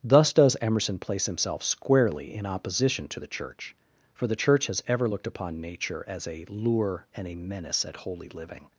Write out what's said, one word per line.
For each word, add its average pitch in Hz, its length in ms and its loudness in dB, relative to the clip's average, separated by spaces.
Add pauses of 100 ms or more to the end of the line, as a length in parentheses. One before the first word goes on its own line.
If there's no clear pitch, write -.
Thus 143 300 8
does 139 280 8
Emerson 110 360 0
place - 300 -4
himself 87 360 -4
squarely 110 720 2
in 101 140 -6
opposition 95 600 -2
to - 100 -10
the - 100 -10
Church, - 480 -12 (380)
for - 140 -4
the 110 100 0
Church 143 320 4
has - 200 -4
ever 123 220 0
looked 107 200 -4
upon 87 340 -6
Nature 85 460 -8
as 92 200 -8
a 82 220 -10
lure 104 680 0
and 95 120 -6
a 87 100 -8
menace 87 480 -6
at 82 120 -10
holy 87 320 -10
living. 82 380 -12 (120)